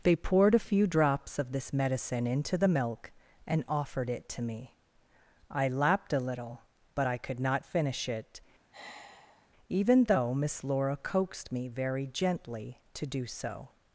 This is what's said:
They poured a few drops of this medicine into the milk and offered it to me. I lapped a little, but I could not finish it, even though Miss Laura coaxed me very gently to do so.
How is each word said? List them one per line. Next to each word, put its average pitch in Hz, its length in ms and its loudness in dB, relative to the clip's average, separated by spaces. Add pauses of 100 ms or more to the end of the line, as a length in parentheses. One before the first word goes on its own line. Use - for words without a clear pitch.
They 175 120 6
poured 196 400 6
a 233 40 4
few 202 280 2
drops 156 500 2
of 123 140 -4
this 135 200 -4
medicine 131 540 0
into 139 320 0
the 185 100 4
milk 127 460 0 (340)
and 160 220 0
offered 143 400 -2
it 120 220 -6
to - 120 -8
me. 117 300 -8 (760)
I 135 180 0
lapped 143 460 0
a 139 60 2
little, 120 420 -8 (340)
but 135 120 0
I 123 120 0
could 123 220 -8
not 131 260 0
finish 147 460 -2
it, 113 320 -8 (1300)
even 233 360 6
though 127 280 2
Miss 143 300 -2
Laura 135 340 0
coaxed - 540 -2
me 127 180 -4
very 131 380 -4
gently 123 720 -4 (160)
to - 100 -6
do 131 200 -4
so. 117 440 -8 (260)